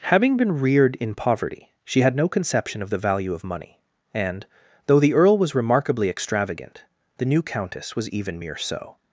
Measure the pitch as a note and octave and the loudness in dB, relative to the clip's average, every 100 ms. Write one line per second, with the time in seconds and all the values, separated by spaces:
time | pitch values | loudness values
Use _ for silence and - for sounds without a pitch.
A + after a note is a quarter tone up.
0 | - F#3 B3+ B3+ A3+ D3+ C3 C3+ C3 C3 | 2 4 4 2 0 2 2 4 4 2
1 | A2+ G2+ B2 A2 E2 - _ _ - C3 | -8 -2 -2 0 -2 -8 _ _ 0 2
2 | C3 B2+ E3+ G3+ F3 B2 - A2 G2 G2 | 2 2 0 0 0 -2 -4 -10 -6 -4
3 | G2+ G2 F#2 E2+ F#2+ F2 - _ _ _ | -2 -2 -2 -6 -6 -10 -10 _ _ _
4 | _ A2+ F#2+ F#2 - _ _ _ - C#3+ | _ -6 -6 -6 -14 _ _ _ 4 6
5 | D3 D3+ F#3 G#3 E3+ C3 A#2 B2 C#3 A#2+ | 6 6 4 4 2 0 2 2 2 -2
6 | G2 - - G#2+ G2 E2 C2 - _ _ | -2 -2 -4 -2 -2 -6 -12 -20 _ _
7 | _ - B2+ D3+ - A#2 F#2 - - - | _ -6 0 0 0 -6 -8 -10 -8 -8
8 | A2 G#2 F#2+ E2+ E2 D2 - - - _ | -6 -6 -6 -8 -10 -10 -8 -8 -10 _
9 | _ | _